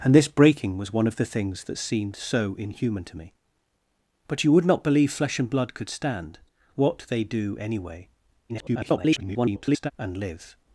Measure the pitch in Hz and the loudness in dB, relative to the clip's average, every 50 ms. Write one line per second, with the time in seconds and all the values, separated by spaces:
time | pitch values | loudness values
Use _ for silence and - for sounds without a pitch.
0 | - 131 131 156 147 - _ - 147 156 147 - - 98 92 95 101 98 107 113 | 6 8 8 8 8 6 _ 8 8 8 8 4 -4 -6 -4 -6 -6 -2 0 2
1 | 110 113 107 - 117 - - 117 101 98 92 - - - - - - - 123 110 | 2 2 2 0 -4 -2 -2 -4 -2 -2 -6 -8 -10 -10 -8 -8 -6 -4 -2 -2
2 | 104 101 98 - - - - 120 107 98 98 - 104 104 101 - 127 120 107 95 | -2 -4 -8 -10 -6 -2 -2 0 0 -2 -4 -6 -8 -10 -6 -4 -4 -2 -2 -4
3 | 87 - - 82 80 - _ _ _ _ _ _ _ _ _ _ _ _ _ _ | -8 -10 -14 -14 -16 -16 _ _ _ _ _ _ _ _ _ _ _ _ _ _
4 | _ _ _ _ _ - 151 - - 147 147 180 170 180 170 - - 151 143 147 | _ _ _ _ _ -10 -6 0 4 4 6 6 6 4 0 2 2 2 4 4
5 | 147 131 - - 151 131 - - 131 110 127 135 127 - _ - 110 - - - | 4 2 0 -4 -4 -4 -2 -4 -4 -2 0 -2 -2 -4 _ -12 -10 -10 -8 -6
6 | - 147 120 90 82 78 80 - _ _ _ _ _ _ _ - 139 147 170 - | -6 -4 -4 -6 -8 -10 -14 -20 _ _ _ _ _ _ _ 0 0 0 0 -4
7 | - - 123 117 107 98 123 113 104 101 98 - 104 107 113 104 87 85 82 85 | -8 -4 -4 -4 -2 -2 -2 -4 -2 -4 -6 -6 -6 -6 -6 -6 -6 -10 -14 -14
8 | 90 _ _ _ _ _ _ _ _ _ 117 113 - - 120 117 - - 160 - | -18 _ _ _ _ _ _ _ _ _ -10 -8 -4 -4 -2 -2 0 -2 -2 0
9 | - 156 - - - 95 98 117 123 110 101 - - - 143 - - 151 _ - | 2 0 0 0 -2 -6 -2 0 0 0 0 -2 0 -2 -2 0 -2 -8 _ -6
10 | - 98 90 98 104 95 80 80 - - - _ _ _ | -8 -6 -6 -6 -6 -6 -8 -10 -16 -20 -20 _ _ _